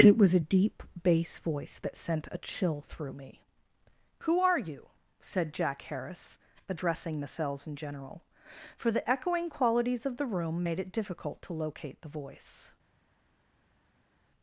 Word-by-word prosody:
It 205 0 +13
was 195 -5 +9
a 180 - +8
deep 190 +6 +3 0.2
bass 170 -1 +4
voice 150 -4 -3
that - - -5
sent 160 -2 -1
a - - -4
chill 165 -7 -1
through 145 -1 -8
me. 140 -1 -14 0.8
"Who 340 +2 +3
are 365 -1 +6
you?" 160 - -7 0.3
said 170 -5 -1
Jack 155 -5 -1
Harris, 180 - -7 0.3
addressing 165 -3 -1
the 145 - -5
cells 140 -2 -3
in 150 -2 -6
general; 145 +1 -8 0.5
for 230 - +2
the 230 - 0
echoing 340 +6 +2
qualities 245 -2 +2
of 260 -3 -1
the 285 - -1
room 175 -5 -1
made 170 0 0
it 185 -1 -4
difficult 180 -9 -4
to 175 - -7
locate 155 -1 -6
the 155 - -10
voice. 145 -2 -10
170 Hz, 155 wpm, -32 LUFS, 155-225 Hz, 0.8 s, It